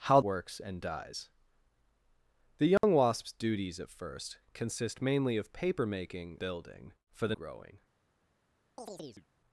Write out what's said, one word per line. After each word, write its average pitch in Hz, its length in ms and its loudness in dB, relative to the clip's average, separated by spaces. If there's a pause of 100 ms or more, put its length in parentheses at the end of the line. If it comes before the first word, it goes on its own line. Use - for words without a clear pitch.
How 139 180 8
Works 95 360 -4
and 90 220 -8
Dies 80 480 -8 (1300)
The 151 80 2
young 190 300 6
wasp's 123 380 4
duties 101 460 -2
at - 120 -10
first - 480 -12 (160)
consist 113 440 -4
mainly 131 380 2
of - 160 -2
paper 175 320 -2
making 90 540 -6
building, 85 580 -8 (180)
for - 160 -2
the 107 80 0
growing. 64 480 -8 (1700)